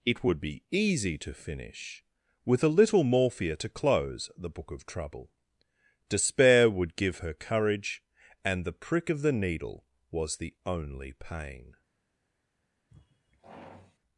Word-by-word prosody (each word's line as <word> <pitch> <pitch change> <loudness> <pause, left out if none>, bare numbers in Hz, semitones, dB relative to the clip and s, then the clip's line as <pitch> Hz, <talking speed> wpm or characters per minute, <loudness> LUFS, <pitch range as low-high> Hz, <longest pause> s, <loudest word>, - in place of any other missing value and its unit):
It 120 -1 0
would 80 -5 +1
be 75 -4 -8
easy 170 - +1
to - - -10
finish, 65 -3 -12 0.4
with 125 +3 +1
a 155 -1 +4
little 215 +1 +6
morphia 125 -10 +1
to - - -7
close 70 -1 -1
the - - -10
book - - -15
of - - -13
trouble; - - -11 0.8
despair 125 -3 +7
would 90 -4 -4
give 95 -3 -2
her 80 -3 -8
courage, 105 +3 -2 0.4
and 95 -2 -2
the 90 - -6
prick 170 - -3
of 155 -4 -1
the 150 -1 +2
needle 90 -8 -5 0.3
was 80 -1 -4
the 85 - -11
only 70 -7 -8
pain. 70 -3 -14
95 Hz, 130 wpm, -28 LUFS, 80-125 Hz, 0.8 s, despair